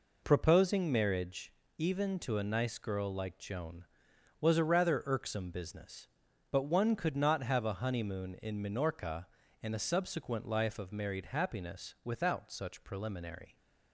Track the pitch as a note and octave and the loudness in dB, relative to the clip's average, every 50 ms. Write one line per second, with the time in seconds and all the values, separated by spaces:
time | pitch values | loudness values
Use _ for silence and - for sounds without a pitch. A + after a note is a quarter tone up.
0 | _ _ _ _ _ - D3+ - - D#3 E3 F#3 F#3+ F#3 G#3 G3 F3+ D#3+ C3 A2+ | _ _ _ _ _ 4 4 6 8 6 8 8 6 4 2 0 2 4 4 4
1 | G#2+ G2+ F#2+ F#2 F2+ F2+ F2+ - - - _ _ _ _ _ - D#3 F3+ F#3 F#3 | 4 4 4 2 0 -2 -6 -12 -14 -14 _ _ _ _ _ -2 0 0 2 0
2 | G3+ G3 F#3+ F3+ - - A2+ G#2 G2+ G#2 G#2+ A2+ A#2+ A2+ - - - A2+ G#2 G2+ | 0 0 -2 -2 -2 0 0 0 0 0 0 0 0 -2 -4 -6 -4 -2 -2 0
3 | G2+ G2 F#2+ F#2+ F#2+ F#2+ - _ - - G2 F2+ E2+ E2 E2+ F2 F2 _ _ _ | 0 -2 -2 -2 -4 -4 -6 _ -10 -8 -6 -6 -6 -8 -10 -12 -16 _ _ _
4 | _ _ _ _ _ _ _ _ D3+ E3 D#3+ E3 D#3+ D#3 E3+ F3 F3+ F3 D3+ B2 | _ _ _ _ _ _ _ _ 2 4 4 4 4 4 4 4 6 4 2 2
5 | - C#3 C3+ B2+ - - - G2+ F#2 F2+ E2+ F2+ E2+ D2+ - D#2+ C#2+ - - - | 2 0 0 0 0 -4 -4 -4 -4 -4 -4 -6 -6 -6 -10 -14 -16 -16 -18 -20
6 | - _ _ _ _ _ _ _ _ _ - C3+ C3+ D3 D#3+ F#3 G#3+ A3+ A3+ - | -20 _ _ _ _ _ _ _ _ _ 0 0 2 4 2 4 4 4 2 2
7 | - D#3+ C3+ C#3 D3 D3 D#3+ C#3+ C3 A2+ C3+ B2+ A2 A2 G2+ F2 A#2+ C3 C3 A#2+ | 0 -2 0 2 2 2 2 2 0 0 0 2 2 0 -2 0 -2 0 0 0
8 | A2 G2+ F#2+ F#2+ F#2 F#2 F#2 - - A2 G#2+ G#2 G2+ G2+ G2+ A#2+ D3 D#3+ - - | 0 -2 -2 -4 -4 -6 -8 -8 -6 -6 -4 -2 -2 -2 0 0 0 0 -2 -2
9 | - E2+ D#2+ E2 F2 - - _ _ _ _ _ - A2 A2 G#2+ - - E3+ F#3 | -4 -4 -4 -4 -6 -12 -20 _ _ _ _ _ -6 -4 -4 -2 -2 0 -2 -2
10 | F3+ - - - - - A#2+ A2 - A#2 A2 A2 A2 A2 - - G2+ F2+ G2+ G#2 | -2 -2 -8 -8 -4 -4 -4 -4 -2 -2 0 0 0 0 -2 -6 -8 -6 -4 -4
11 | G#2 G2+ G2 F#2+ F#2 - - C#3+ F3 F#3 - G2+ F2 E2+ F2 F#2+ - - - _ | -2 -2 -2 -4 -6 -4 -4 -4 -4 -2 -4 -6 -6 -8 -8 -10 -12 -14 -16 _
12 | _ G3 - - F3 F3+ C#3 G2 - - - - G2 F2+ - - _ - G2 G2 | _ -6 -4 0 0 0 0 -2 -6 -12 -8 -6 -6 -8 -8 -10 _ -8 -6 -6
13 | G#2 A2 G2+ F2+ E2+ E2+ E2 - - - _ _ _ _ _ _ _ _ | -4 -4 -6 -6 -8 -8 -10 -12 -14 -20 _ _ _ _ _ _ _ _